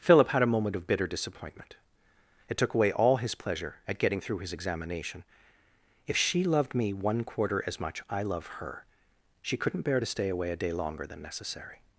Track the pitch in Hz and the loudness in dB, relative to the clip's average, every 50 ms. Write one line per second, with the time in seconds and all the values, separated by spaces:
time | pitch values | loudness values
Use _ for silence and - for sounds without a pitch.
0 | - - 175 151 127 - - 131 123 120 113 110 107 104 92 92 85 - 101 90 | 10 10 10 10 10 6 4 2 4 4 4 2 2 0 -2 -4 0 0 2 2
1 | 95 85 87 85 - 104 - - - 76 - - - _ - _ _ _ _ _ | 2 -2 -2 -6 -6 -8 -10 -12 -16 -14 -14 -18 -20 _ -20 _ _ _ _ _
2 | _ _ _ _ _ _ _ _ _ - - - 127 - - 113 107 101 - - | _ _ _ _ _ _ _ _ _ -8 0 0 0 2 4 4 4 4 6 6
3 | 110 123 131 120 120 113 - _ - - 87 80 85 76 - - _ - 101 - | 6 6 6 4 0 -6 -6 _ -4 -4 -4 -4 -6 -10 -10 -10 _ -8 -2 0
4 | - 110 98 92 - - 110 87 87 87 90 78 - 92 87 82 80 82 87 82 | 2 2 2 0 -4 -4 -6 -6 -4 -8 -8 -6 -4 -4 -4 -4 -4 -6 -6 -6
5 | - - - 90 - _ _ _ _ - _ _ _ _ _ _ _ _ _ _ | -6 -8 -12 -12 -18 _ _ _ _ -20 _ _ _ _ _ _ _ _ _ _
6 | _ - 139 - - - - 175 185 180 160 151 139 - - 123 117 101 98 98 | _ -4 0 0 0 2 2 2 2 4 2 2 2 2 0 0 0 0 -2 0
7 | 98 104 107 117 113 - - - 107 98 101 95 - 92 87 - 90 80 - - | 0 0 0 0 -2 -4 -2 -2 0 0 0 -2 -2 -4 -6 -4 -6 -8 -8 -10
8 | - - - 101 104 101 92 82 - - - - - 64 - - - _ _ _ | -10 -6 -4 -4 -2 -2 -4 -4 -6 -10 -12 -10 -10 -10 -10 -12 -16 _ _ _
9 | _ _ _ _ _ _ _ _ - - 131 - - 143 - 175 156 147 135 127 | _ _ _ _ _ _ _ _ -6 -4 -4 0 0 -2 -2 -2 -2 0 0 0
10 | 113 - - - 101 95 92 90 87 87 85 82 92 87 85 87 85 78 78 73 | 0 -2 -2 -2 -2 -2 -2 -2 -2 -4 -4 -2 -4 -2 -2 -2 -4 -4 -4 -6
11 | 71 - 85 82 78 78 - - - - - 78 - - - - _ _ _ | -10 -10 -10 -14 -14 -12 -12 -12 -10 -10 -12 -12 -12 -16 -18 -20 _ _ _